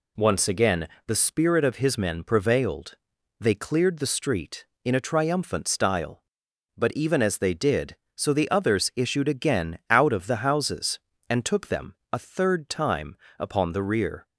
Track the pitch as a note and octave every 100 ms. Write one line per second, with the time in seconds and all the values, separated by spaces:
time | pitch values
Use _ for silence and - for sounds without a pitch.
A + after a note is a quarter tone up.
0 | _ - G#2+ F#2+ - F#2+ A2+ E2+ D#2+ -
1 | - A2 - - E3 E3+ C#3+ A2+ C3+ A#2
2 | F2+ E2 - A2+ G2 B2 A#2 D2+ F2 -
3 | _ _ _ _ A#2 G2+ - D#3 F#3 D#3+
4 | C#3 - - G2+ C#2+ - - _ B2 B2+
5 | - D#3+ D#3+ F#3 E3+ E2 - - G2+ F#2
6 | D2+ - _ _ _ _ _ - A#2 -
7 | D#3 D#3+ G#2+ - F#2+ E2+ C#3+ G#2 C#2+ -
8 | _ - D3 C#3+ D3+ G3+ F3+ G2 - -
9 | B2 C#3+ C#3 C3 D#3 G#2+ E2 E2 _ A#2
10 | D3 G#2 F#2+ A2+ C3+ D3 C3+ F2+ - -
11 | _ _ _ A#2+ - G3+ - D#2 C2+ -
12 | _ B2 - - F#3+ F3+ C#3+ - D3 D#2+
13 | D2+ - - _ G2 G2+ F2 F2+ G2 A2
14 | F2+ D#2+ _